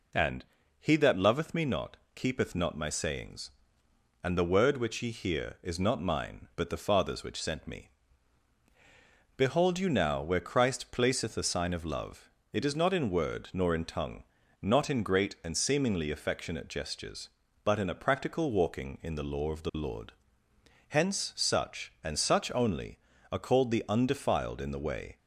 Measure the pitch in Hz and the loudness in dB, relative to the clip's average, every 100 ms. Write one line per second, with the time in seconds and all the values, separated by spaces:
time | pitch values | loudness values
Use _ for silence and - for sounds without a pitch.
0 | _ - 76 64 - _ _ _ - 156 | _ 0 0 -2 -12 _ _ _ 0 6
1 | 143 92 98 131 160 170 151 82 58 - | 6 6 4 4 -2 -2 0 -2 -4 -14
2 | _ - 131 127 107 85 85 76 76 - | _ -4 -4 0 -2 0 -2 -2 -4 -2
3 | 80 67 52 50 - _ _ _ _ _ | -4 -4 -8 -14 -16 _ _ _ _ _
4 | _ _ 87 87 87 95 131 139 117 - | _ _ -2 0 4 6 6 4 -2 -4
5 | 120 113 95 76 57 - 90 85 95 135 | -6 -4 -2 -2 -4 -8 -8 0 0 0
6 | 90 73 53 50 - - 85 82 - 101 | 0 -2 -4 -12 -14 -6 -4 -4 2 2
7 | 71 64 - - - 76 - 52 - _ | 2 -4 -8 -6 -6 -6 -8 -12 -14 _
8 | _ _ _ _ _ _ _ _ - - | _ _ _ _ _ _ _ _ -20 -20
9 | _ _ _ - 131 165 180 180 190 117 | _ _ _ 0 2 4 2 2 2 2
10 | 76 71 76 90 - 127 127 127 - - | 2 0 0 0 2 4 4 2 -6 2
11 | 123 131 113 - - 92 87 87 80 65 | 2 2 -2 -2 -2 0 0 0 -2 -4
12 | 50 - - _ _ 107 143 147 175 190 | -6 -12 -20 _ _ -2 -2 0 2 2
13 | 120 87 69 58 - 92 90 82 82 - | 2 0 0 -4 -6 0 2 2 -2 -4
14 | 71 52 - _ _ _ 95 123 147 135 | -4 -6 -18 _ _ _ 2 2 2 -2
15 | 92 95 101 - 82 82 - 143 131 92 | 4 2 2 -4 -6 -2 0 2 2 0
16 | 76 73 - 78 - 78 - - 67 - | -2 -2 -4 -4 -6 -8 -6 -8 -6 -10
17 | 52 52 - _ _ _ - 104 92 78 | -10 -12 -16 _ _ _ 0 0 0 -2
18 | - 135 156 - 160 101 80 - 67 65 | 0 0 -2 -2 0 2 2 0 -10 -8
19 | 82 76 71 71 76 78 82 78 73 55 | -6 -4 -4 -2 -4 -4 -6 -4 -4 -6
20 | 55 _ _ _ _ _ _ _ _ 147 | -12 _ _ _ _ _ _ _ _ 0
21 | 185 196 - - - 95 - - - _ | 0 -2 -6 -2 0 0 0 -8 -14 _
22 | 82 76 - 185 - 123 120 73 55 - | -6 -2 2 2 2 0 0 0 -6 -14
23 | _ _ _ 98 - 127 127 113 - 107 | _ _ _ -8 2 4 4 0 2 2
24 | 127 139 - 87 60 64 69 69 76 58 | 2 0 0 0 0 -6 -6 -4 -4 -4
25 | 50 - | -8 -16